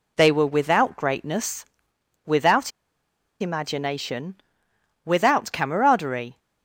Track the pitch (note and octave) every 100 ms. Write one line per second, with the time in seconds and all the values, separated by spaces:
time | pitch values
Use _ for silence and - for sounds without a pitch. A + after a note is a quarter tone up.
0 | _ - D#3 D3+ D3 D3 C#3+ F3+ B3 -
1 | C#3+ C3+ D3 F#3 - - - _ _ _
2 | _ _ - D3+ D#3+ A3+ - _ _ _
3 | _ _ _ _ F3+ D#3+ D3 C#3+ C#3+ C#3+
4 | - B2 E3 F#3+ _ _ _ _ _ _
5 | - F3 A3 C#4 - - C#3 E3+ C#4 A#3
6 | D3 B2 A#2+ _ _ _